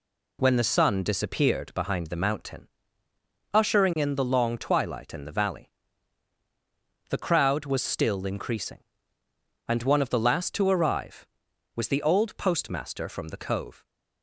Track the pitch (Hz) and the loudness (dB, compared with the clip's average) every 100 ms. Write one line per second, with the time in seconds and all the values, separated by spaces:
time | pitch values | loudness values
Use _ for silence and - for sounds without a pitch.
0 | _ _ _ - 131 123 117 - 151 98 | _ _ _ 0 2 4 2 4 4 2
1 | 92 98 101 - 139 71 73 - 95 92 | 0 -2 -4 2 2 2 -4 -4 -2 -2
2 | 85 85 98 107 - 67 - _ _ _ | -2 -2 -2 -2 -8 -16 -16 _ _ _
3 | _ _ _ _ _ 214 214 208 190 165 | _ _ _ _ _ 0 4 2 2 2
4 | 143 139 127 127 117 117 - 170 98 62 | 0 0 2 2 2 -2 0 0 0 -6
5 | 64 80 71 87 104 64 - _ _ _ | -10 -10 -6 -2 -2 -4 -16 _ _ _
6 | _ _ _ _ _ _ _ _ _ _ | _ _ _ _ _ _ _ _ _ _
7 | _ 139 - 165 139 147 143 135 - - | _ -6 0 2 4 0 0 -2 -2 0
8 | 123 98 95 98 - 113 - - _ _ | 0 0 -2 -4 -4 -4 -4 -12 _ _
9 | _ _ _ _ _ _ - 117 120 143 | _ _ _ _ _ _ -4 -2 2 2
10 | 135 120 117 151 - - 190 185 151 78 | 2 2 2 0 -2 0 2 2 2 0
11 | 50 - - _ _ _ _ - 113 139 | -4 -18 -20 _ _ _ _ -6 -2 0
12 | 151 185 220 - 190 170 - 85 - - | 2 2 0 -2 0 0 -2 -6 -6 -8
13 | 82 - 82 - - 107 64 - _ _ | -6 -6 -8 -8 -4 -4 -4 -14 _ _
14 | _ _ | _ _